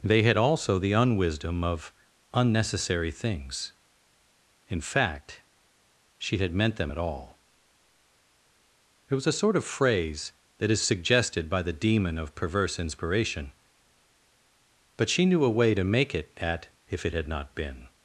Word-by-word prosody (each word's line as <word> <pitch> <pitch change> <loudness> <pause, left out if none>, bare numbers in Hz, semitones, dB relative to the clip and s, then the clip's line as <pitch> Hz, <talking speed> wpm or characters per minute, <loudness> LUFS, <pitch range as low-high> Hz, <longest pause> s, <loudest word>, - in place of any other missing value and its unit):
They 110 +1 +5
had 115 -1 +6
also 120 -5 +3
the 100 +2 +1
unwisdom 85 -8 +1
of 85 -1 -4 0.4
unnecessary 105 -8 +1
things. 80 - -6 0.9
In - - -5
fact, - - -1 0.8
she - - -2
had 95 -3 -1
meant 110 +4 +1
them 80 -8 -3
at 75 - -9
all. 85 -5 -7 1.7
It 135 - +1
was 135 +2 -3
a 160 - +4
sort 210 +6 +2
of - - 0
phrase 85 - 0 0.2
that 110 +1 +1
is 110 - +3
suggested 100 -6 +2
by 95 0 0
the 85 -1 -4
demon 95 -2 +1
of 80 -1 -8
perverse 100 -3 -1
inspiration. 85 -2 -3 1.4
But - - +1
she 180 - +4
knew 175 -6 +5
a 125 - +5
way 115 -1 +4
to 95 -2 0
make 130 +8 +2
it - - -5
at 85 -1 -4 0.2
if - - -4
it - - -1
had 80 -2 -4
not 70 -2 -7
been. 65 -5 -9
95 Hz, 150 wpm, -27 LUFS, 80-115 Hz, 1.7 s, had